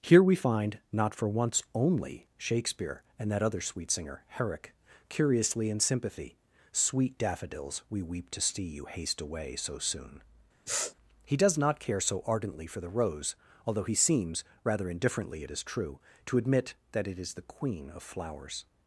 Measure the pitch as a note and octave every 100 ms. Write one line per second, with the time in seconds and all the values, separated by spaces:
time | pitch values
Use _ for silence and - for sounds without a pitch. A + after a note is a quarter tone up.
0 | - E3+ F#3+ F#3 B2+ A2 G#2+ - _ G#2+
1 | G#2+ - G#2+ G#2+ A#2 - - A2+ D3 D#3
2 | C2+ - - _ - A#2 - - E2 -
3 | _ - G#2+ G#2 A2 G2 - - E2 -
4 | D#2 C2+ _ - A2+ D#2+ - _ _ -
5 | _ - D3+ A#2+ G#2+ A2+ A2 G#2+ - B2+
6 | G#2+ - C#2+ _ _ _ _ - - C3
7 | C3 - G#2+ E2+ - D2+ C#2 - _ G#2
8 | E2+ F2 F2 - - - F2 D2 - -
9 | D#2+ - D2+ D#2+ D2 - - C#2+ - D#2
10 | B1+ C#2 - - _ _ - - - -
11 | _ _ - C#3+ G3 D#3 C#3+ D3+ - G2+
12 | - G2 - A2 G2+ D2+ D#2+ - F2 G#2+
13 | A2 D2+ C#2+ - - - - G#2 G2 G#2
14 | - D3+ E2+ - - _ A#2 G#2+ F#2 F2
15 | B2 - E2 D#2 C#2+ D2 - - E2 C2+
16 | - - - B2+ A#2 C3+ B2+ - _ A2
17 | G2 F#2 F2 - - - C#3 F2+ C#2 -
18 | - - E2 C#2+ C2+ - - _